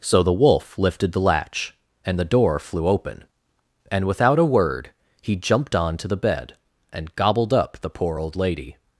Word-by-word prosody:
So 90 - +4
the 90 0 +2
Wolf 90 - +3
lifted 95 0 0
the 95 - -2
latch, 95 - 0 0.3
and 95 -1 -3
the 90 - 0
door 125 +8 +3
flew 85 -2 -5
open; 100 -2 -2 0.7
and 95 -1 -1
without 120 - +3
a 170 - +6
word, 145 - +1 0.3
he 105 - -2
jumped 100 +10 0
on 85 -1 -1
to 85 - -8
the 100 -1 -2
bed, - - -3 0.4
and 80 +1 -11
gobbled 105 +3 +1
up - - +1
the - - -6
poor 85 -3 -4
old 80 0 -7
lady. 90 -4 -4
95 Hz, 185 wpm, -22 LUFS, 85-105 Hz, 0.7 s, a